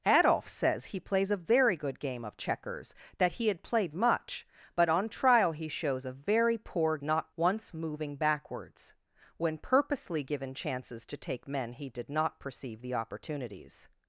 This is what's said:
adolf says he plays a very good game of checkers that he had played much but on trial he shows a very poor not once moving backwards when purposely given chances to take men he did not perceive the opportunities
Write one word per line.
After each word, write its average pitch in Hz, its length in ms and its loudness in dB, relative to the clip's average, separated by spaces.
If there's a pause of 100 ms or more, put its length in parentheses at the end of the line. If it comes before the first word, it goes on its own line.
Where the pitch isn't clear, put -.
adolf 233 420 4
says - 380 2
he - 140 -6
plays 196 300 0
a 202 80 2
very 226 380 4
good 143 240 -4
game 123 260 -4
of 107 120 -8
checkers - 580 -4 (240)
that 180 140 4
he 226 140 -2
had 190 140 0
played 202 320 0
much 196 540 0 (280)
but 170 140 4
on 180 200 2
trial 233 420 4
he 156 160 -6
shows 135 380 -2
a 127 60 -4
very 220 460 2
poor 160 440 0
not 156 340 0
once 185 380 0
moving 151 420 -4
backwards 139 760 -4 (440)
when 160 200 0
purposely 254 680 0
given 131 300 -4
chances 127 540 -4
to 139 100 -6
take - 300 -6
men 131 260 -2
he 135 160 -8
did 120 200 -8
not 156 300 -2
perceive 120 420 -8
the 123 140 -4
opportunities 110 960 -6 (200)